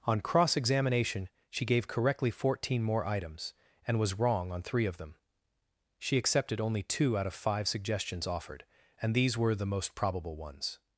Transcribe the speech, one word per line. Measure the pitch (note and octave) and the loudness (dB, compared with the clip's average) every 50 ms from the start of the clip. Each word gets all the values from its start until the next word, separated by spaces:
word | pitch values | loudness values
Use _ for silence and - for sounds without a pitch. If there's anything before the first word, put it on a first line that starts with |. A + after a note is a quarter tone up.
| - | 2
On | - A2 G#2 | 2 0 0
cross | - - - E3+ F3 D#3 - | 0 2 4 4 4 4 2
examination | D#3 B2+ A2+ C3+ C3+ C3+ C3 B2 A#2+ A2+ - - G2+ F#2 - _ _ _ _ | 0 2 2 2 2 2 2 2 2 2 0 -2 -4 -6 -6 _ _ _ _
she | - - A#2 | -6 -4 0
gave | G#2+ A#2+ A#2+ A2 | 2 2 2 2
correctly | - - A#2+ A2+ C3+ C#3 - C#3 A#2+ | 0 -2 0 0 0 0 2 0 -2
fourteen | - - - C3+ C3 - - - C3 A#2+ | 0 0 0 0 0 0 -2 -2 0 0
more | A2+ A2 A2 A2+ D#2+ | 2 2 0 0 0
items | F#2+ G#2 G2+ E2+ D#2+ D#2 D#2+ - - - _ _ _ _ _ _ | -2 -2 -4 -4 -6 -10 -10 -10 -12 -12 _ _ _ _ _ _
and | - A#2 A2 | 0 2 2
was | A2 G2 F#2+ | 2 0 0
wrong | G2 A#2+ B2 A2+ F#2+ F2+ F2+ | 0 0 2 2 0 -2 -4
on | F2+ F2+ F2+ | -6 -6 -6
three | - - A#2+ A2+ | -2 0 0 0
of | G2 F2 | 0 -2
them. | - E2 D2+ - _ _ _ _ _ _ _ _ _ _ _ _ _ _ _ _ _ | -6 -10 -12 -12 _ _ _ _ _ _ _ _ _ _ _ _ _ _ _ _ _
She | - - C#3+ | -2 2 2
accepted | B2+ - - - C#3+ - - A#2 G#2 | 2 2 4 2 2 2 0 -2 -2
only | A2 A2 A2 G#2 | 0 0 0 -2
two | - - - - D#3 C3 A2+ | 0 -2 0 2 2 2 4
out | G2 F#2+ | 2 0
of | F#2+ - | -2 -6
five | - - G#2+ G#2 G#2 G#2 | -2 0 0 0 2 0
suggestions | - - G#2+ G2 A2 G#2+ G2 - - F#2+ F2 - | -2 -2 -2 -2 -2 -2 -2 -2 -4 -6 -6 -4
offered | F#2 F2 E2+ - - C#2+ - - _ _ _ _ _ _ _ | -2 -4 -4 -4 -8 -14 -16 -16 _ _ _ _ _ _ _
and | - A2 A2 | -2 2 4
these | B2+ B2+ C3 A2+ | 4 4 4 2
were | A#2 A#2 A2+ A2 | 2 2 2 2
the | G2+ G#2 | 2 0
most | G2 G2 G2 - - _ | -2 0 -2 -2 -4 _
probable | - G#2 G2 F#2 F2+ D#2+ E2+ D#2 | -2 -2 0 0 -2 -6 -6 -10
ones. | D#2 D#2 D2 C#2 - - - - - _ _ _ | -8 -10 -12 -10 -8 -8 -10 -10 -10 _ _ _